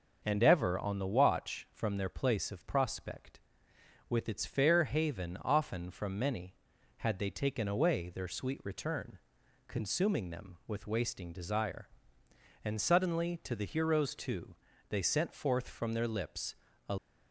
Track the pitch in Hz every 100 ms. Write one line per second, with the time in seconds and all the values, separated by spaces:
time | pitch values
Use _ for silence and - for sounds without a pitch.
0 | _ _ 107 104 123 165 104 90 98 101
1 | 95 113 135 85 - - - - 107 101
2 | 95 - 131 107 - 95 - 139 131 -
3 | - - - - _ _ _ - - -
4 | _ 120 113 104 - - 143 170 131 139
5 | 160 104 87 87 - 151 - 90 87 -
6 | 101 98 135 104 90 _ _ _ _ _
7 | 117 95 101 - 139 127 101 104 170 117
8 | 87 95 92 - 127 135 101 - 156 151
9 | - - _ _ _ _ - - 107 -
10 | 202 160 90 85 90 90 - 101 - 113
11 | 120 - 87 87 85 104 107 - - -
12 | - _ _ - - - 107 107 - 180
13 | 180 165 170 175 - 110 - 160 160 156
14 | 143 - - 98 - - _ _ _ 101
15 | 90 147 170 - 143 127 - - 113 113
16 | 117 107 85 - - - _ _ - 98
17 | _ _ _